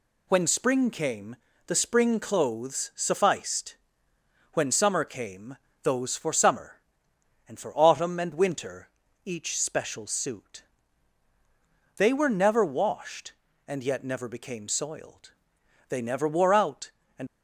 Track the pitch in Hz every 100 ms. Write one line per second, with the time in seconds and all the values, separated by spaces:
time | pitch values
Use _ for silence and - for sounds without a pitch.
0 | _ _ _ 185 165 - 247 269 247 -
1 | 147 107 101 120 _ _ - 170 - 233
2 | 240 226 - 196 135 113 131 - - -
3 | - 175 196 127 - - - - _ _
4 | _ _ _ _ _ - 139 - 208 180
5 | 139 135 110 92 110 139 _ _ - 127
6 | 123 - 160 - 202 127 - - _ _
7 | _ _ _ _ - 113 117 127 160 147
8 | 175 175 175 147 190 156 92 90 - _
9 | _ _ - 170 - - - 147 - -
10 | 107 - 143 101 _ - _ _ _ _
11 | _ _ _ _ _ _ _ _ _ -
12 | 202 269 294 190 202 226 185 135 202 -
13 | - - - _ _ _ - 143 127 127
14 | 131 127 123 117 - 117 104 - 151 147
15 | 87 _ - _ _ _ _ _ _ 131
16 | 117 127 156 160 185 208 175 131 - _
17 | _ - 135 _